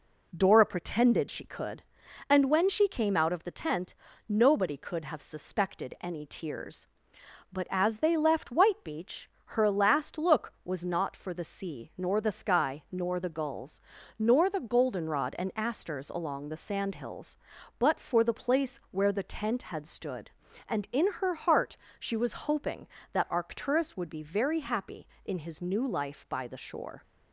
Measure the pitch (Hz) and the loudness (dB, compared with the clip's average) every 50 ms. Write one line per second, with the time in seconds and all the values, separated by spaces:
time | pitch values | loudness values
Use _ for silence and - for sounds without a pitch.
0 | _ _ _ _ _ _ - 160 190 190 208 226 214 - - 175 _ - - 214 | _ _ _ _ _ _ 0 2 6 8 8 8 8 6 2 -6 _ -2 2 4
1 | 247 247 226 175 143 123 - - - - - - 131 104 107 - _ _ _ _ | 6 6 6 4 0 -2 -6 -10 -10 -10 -8 -6 -6 -6 -6 -10 _ _ _ _
2 | _ - - - - _ 285 285 277 262 294 320 359 392 - - 415 381 - - | _ -20 -20 -20 2 _ 6 6 6 6 4 4 4 2 4 4 2 2 4 0
3 | 220 202 196 170 156 165 180 165 - 175 - - - 330 240 180 185 - - _ | 0 2 2 2 2 2 0 -2 -6 -10 -10 -4 -2 0 0 0 -2 -6 -10 _
4 | - - - - _ - 202 214 233 269 311 226 190 160 147 - - - 180 170 | -20 -20 -20 -20 _ -2 2 6 6 6 6 4 2 -2 -2 -8 -6 -6 -6 -6
5 | 151 139 160 147 - - - 151 - - - 226 196 - - - - 127 - _ | -4 -6 -8 -8 -8 -10 -8 -6 -8 -4 0 0 0 0 -2 -10 -8 -8 -8 _
6 | - 180 175 151 151 - - - 165 151 135 120 - - - - - _ _ _ | -8 -6 -6 -6 -8 -10 -10 -6 -6 -6 -4 -6 -8 -8 -10 -12 -14 _ _ _
7 | _ _ _ - - - - - - _ - 185 185 - - 185 190 220 214 - | _ _ _ -20 -20 -20 -20 -20 -20 _ -6 -6 -6 -2 0 2 2 2 2 2
8 | - 320 339 320 302 311 320 311 - - 233 - 381 453 381 - _ 160 151 151 | 2 2 2 4 4 4 2 2 -2 -4 2 4 4 4 4 0 _ -8 -8 -8
9 | 190 - - - - _ _ _ _ - - 226 214 208 196 202 196 202 247 311 | -8 -10 -12 -14 -14 _ _ _ _ -4 0 2 2 4 4 4 4 4 4 2
10 | 285 - - - 302 359 339 - - - _ _ _ - 185 170 165 180 190 170 | 0 -4 -6 -2 4 4 4 4 2 -8 _ _ _ -6 -4 -4 -2 -2 0 0
11 | 196 - - - - 196 170 165 165 - - - 196 180 151 117 117 - _ - | 0 -2 -4 -10 -10 -8 -6 -6 -6 -8 -6 -6 -6 -6 -6 -8 -12 -14 _ -6
12 | 185 180 196 214 190 220 - - - - 185 170 151 135 135 156 _ _ 185 180 | -2 0 0 0 0 0 -4 -2 0 2 2 2 2 0 -4 -8 _ _ -6 -4
13 | 180 180 180 180 170 175 156 160 156 147 120 95 120 - - - _ - - - | -2 -2 -2 -2 -4 -4 -4 -4 -4 -4 -4 -8 -10 -10 -12 -16 _ -20 -20 -20
14 | - - _ - 214 226 240 294 349 381 381 370 269 208 240 247 254 262 202 185 | -20 -20 _ 0 4 4 6 6 4 2 0 -2 -4 2 2 4 4 4 2 -2
15 | 160 160 156 143 131 127 - - 185 190 - - 214 233 - - - - 151 131 | -2 0 0 0 0 -2 -2 -4 -4 -4 -2 -2 -4 -2 -4 -4 -4 -4 -6 -6
16 | 143 - - 175 170 147 139 139 143 151 156 156 - - 202 196 202 196 170 143 | -6 -6 -6 -4 -4 -4 -4 -6 -6 -6 -6 -6 -4 -4 -2 -2 -2 -2 -4 -6
17 | 147 117 90 90 - - - _ _ - - - - - _ _ 233 214 233 - | -8 -8 -8 -10 -10 -12 -14 _ _ -20 -20 -20 -20 -20 _ _ 2 2 2 0
18 | - - - 226 226 226 226 - - - 254 277 277 240 - - _ _ - 190 | -6 2 2 4 4 4 0 -2 0 0 2 2 2 -2 -6 -12 _ _ -2 2
19 | 196 202 196 196 185 - - - 208 214 240 240 - - 175 156 147 - - - | 2 2 2 0 -4 -6 -6 -4 -2 -2 -2 -2 -4 -6 -8 -8 -6 -6 -10 -8
20 | - 151 127 117 - - _ _ _ _ - - - - - 214 202 _ - 269 | -6 -6 -6 -8 -10 -14 _ _ _ _ -20 -20 -6 -4 -2 -2 -2 _ 0 0
21 | 339 403 370 - 381 370 339 - - - - 214 143 - - _ - - - _ | 0 0 0 0 -2 -2 -2 0 2 4 4 4 2 0 -8 _ -20 -20 -18 _
22 | - - 233 214 233 233 - - - - 302 294 - 165 101 78 - _ - - | -6 -4 -2 0 0 -2 -2 -4 -2 -2 -2 0 -2 -4 -6 -6 -12 _ -20 -20
23 | - _ _ 190 - - - 175 170 - - - - - 285 320 330 - - 190 | -20 _ _ -2 -2 0 -2 -4 -4 -4 -10 -6 -4 0 0 0 -2 -2 -6 -8
24 | 175 170 - 156 151 151 165 202 240 294 320 330 269 240 254 202 - - - - | -8 -6 -8 -12 -10 -4 -2 -2 0 0 -2 -4 -4 -4 -6 -6 -6 -8 -14 -14
25 | - _ - _ _ - 190 170 143 170 151 - 175 180 190 220 262 262 202 151 | -16 _ -20 _ _ -6 -6 -4 -4 -8 -8 -6 -4 -2 0 0 0 0 -2 -2
26 | 147 143 143 - - _ 143 131 127 120 131 123 - - - - - - - 143 | -2 -4 -8 -14 -10 _ -6 -6 -6 -6 -10 -10 -10 -10 -8 -8 -8 -8 -10 -14
27 | _ _ _ _ _ _ | _ _ _ _ _ _